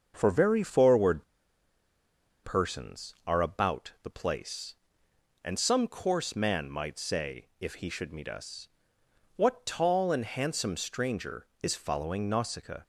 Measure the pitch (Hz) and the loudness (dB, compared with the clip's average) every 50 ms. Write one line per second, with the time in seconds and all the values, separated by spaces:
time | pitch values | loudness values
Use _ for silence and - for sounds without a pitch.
0 | _ _ - - - 104 87 143 180 208 220 226 190 - - 143 131 127 127 113 | _ _ -4 2 4 4 6 6 4 4 4 2 0 2 4 8 8 8 8 8
1 | 101 92 85 73 - _ _ _ _ _ _ _ _ _ _ _ _ _ _ _ | 6 4 4 2 -4 _ _ _ _ _ _ _ _ _ _ _ _ _ _ _
2 | _ _ _ _ _ _ _ _ _ - - 95 87 - - 69 60 50 50 - | _ _ _ _ _ _ _ _ _ 0 0 0 0 0 -4 -10 -12 -12 -14 -14
3 | - - - _ _ 82 85 87 85 78 - - 101 92 76 64 _ - - _ | -16 -16 -18 _ _ 0 2 2 2 0 0 0 0 0 0 -4 _ -18 -20 _
4 | _ - _ - - 90 76 62 - - - - - - - _ _ _ _ _ | _ -14 _ -4 -2 -2 -2 -2 -6 -12 -12 -12 -12 -14 -16 _ _ _ _ _
5 | _ _ _ _ _ _ _ _ - - 92 - - - 240 254 240 220 - - | _ _ _ _ _ _ _ _ -8 -6 -4 -2 0 2 2 2 2 -2 -4 -4
6 | - - 180 170 151 - - 104 107 107 98 82 73 69 69 73 76 76 - - | -2 0 0 0 -2 -4 -4 0 0 0 0 0 -2 -6 -6 -6 -6 -6 -8 -8
7 | - - - 82 76 69 65 60 - _ _ _ - 82 - - - 87 - - | -6 -4 -2 -2 -2 -6 -10 -12 -16 _ _ _ -10 -10 -8 -8 -8 -8 -6 -6
8 | 92 76 82 76 71 62 52 50 - - - - - _ _ _ _ _ _ _ | -8 -8 -8 -10 -10 -10 -10 -10 -12 -14 -14 -16 -16 _ _ _ _ _ _ _
9 | _ _ _ _ _ _ _ - 190 247 247 - _ - - - 165 175 180 185 | _ _ _ _ _ _ _ 2 2 2 2 0 _ -10 -2 2 2 4 4 4
10 | 190 180 156 131 113 - - 127 135 156 160 - - 104 87 - - - - - | 2 2 0 0 -2 -4 -4 -4 -4 -2 -2 -2 -2 -2 -2 -4 -6 -8 -4 -4
11 | 127 131 117 87 - 69 - - - _ _ _ - - - - - - 73 73 | -2 -2 -2 -4 -6 -8 -10 -12 -16 _ _ _ -4 -4 -4 -4 -4 -4 -2 -2
12 | 73 80 90 101 104 101 107 117 120 - - 87 - - - - - | -2 -4 -2 -2 -2 0 0 -2 -2 -2 -8 -12 -10 -12 -14 -12 -12